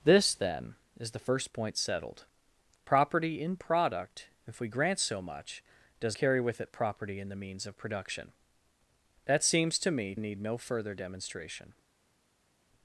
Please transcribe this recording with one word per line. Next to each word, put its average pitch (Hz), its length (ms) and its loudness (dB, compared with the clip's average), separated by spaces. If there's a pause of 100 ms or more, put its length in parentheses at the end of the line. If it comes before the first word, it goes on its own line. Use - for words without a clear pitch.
This, 190 300 8
then, 76 420 -4 (240)
is 113 120 -8
the - 80 -8
first - 340 0
point 107 240 -4
settled: 82 480 -4 (600)
property 151 560 4
in 175 140 -2
product, 151 760 0 (200)
if 113 120 -14
we 120 80 -2
grant 147 320 2
so 98 220 -2
much, 78 400 -10 (380)
does 110 160 -2
carry 131 280 4
with 120 200 0
it - 120 -8
property 101 460 -4
in 98 100 -8
the 98 60 -8
means 98 300 -8
of 101 120 -12
production; - 560 -8 (920)
that 143 180 2
seems 165 360 2
to 190 120 0
me 101 260 0
need 104 240 -6
no 110 160 -2
further 107 360 -4
demonstration. 92 800 -10 (1120)